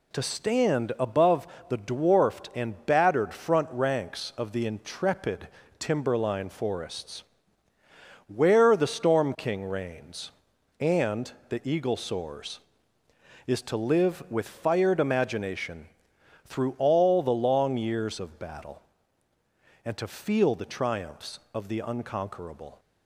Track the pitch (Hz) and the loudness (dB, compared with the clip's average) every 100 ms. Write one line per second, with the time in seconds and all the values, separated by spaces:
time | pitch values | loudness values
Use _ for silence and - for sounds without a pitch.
0 | _ - - - 214 247 233 131 113 - | _ -6 -6 -4 -2 2 2 2 0 -2
1 | 123 127 170 165 - - - 120 104 127 | 0 6 6 4 -2 -20 -6 -6 -4 0
2 | 160 190 127 - - 123 117 98 - 147 | 4 6 4 0 -12 -6 -6 -6 2 4
3 | 180 147 104 - - 165 143 123 135 131 | 4 2 -2 -6 0 2 2 -2 0 0
4 | 90 - - - 113 117 113 107 - - | -4 -10 -12 -8 -6 -2 -2 -4 -10 -2
5 | 190 185 117 90 - - - _ - 151 | -2 0 -4 -6 -12 -20 -20 _ -4 -2
6 | 135 117 110 98 95 - 110 92 80 - | 0 0 0 -2 -6 -6 -6 -4 -8 -12
7 | - - _ _ _ _ _ _ _ - | -14 -18 _ _ _ _ _ _ _ -20
8 | - - - 101 165 220 233 208 147 - | -20 -20 -16 2 6 8 6 6 2 2
9 | 170 160 147 127 123 98 95 95 90 82 | 4 4 4 -2 -4 -4 -4 -4 -6 -12
10 | 78 - - _ _ _ _ _ 143 175 | -16 -16 -16 _ _ _ _ _ 0 2
11 | 113 107 123 - _ 120 131 160 127 113 | 2 -2 -6 -12 _ -6 -4 -2 -2 -4
12 | - 95 80 71 - - _ _ _ _ | -4 -6 -6 -12 -14 -16 _ _ _ _
13 | _ _ _ - - 123 - 113 117 160 | _ _ _ -14 -2 -2 -2 -4 2 2
14 | 180 175 - 113 - - 160 175 190 175 | 2 -2 -4 -4 -4 -4 0 2 2 2
15 | 143 127 127 113 98 90 - 82 76 _ | 2 2 0 -2 -4 -6 -10 -12 -18 _
16 | _ _ _ - _ - 131 - 139 165 | _ _ _ -20 _ -2 -2 0 2 4
17 | 185 180 131 120 123 135 135 127 113 113 | 4 4 2 2 2 2 2 0 -2 -2
18 | 110 - 87 80 85 78 76 69 _ _ | -4 -6 -12 -10 -12 -12 -14 -18 _ _
19 | _ _ _ _ _ _ _ _ 117 110 | _ _ _ _ _ _ _ _ -10 -8
20 | 113 - - 214 180 117 - - 123 110 | -10 -8 -2 2 4 2 -6 -4 -2 -2
21 | 82 73 - - _ 113 101 110 104 120 | -6 -12 -16 -16 _ -10 -6 -6 -4 -6
22 | 113 104 101 - 87 73 73 - _ _ | -6 -6 -6 -8 -14 -14 -18 -20 _ _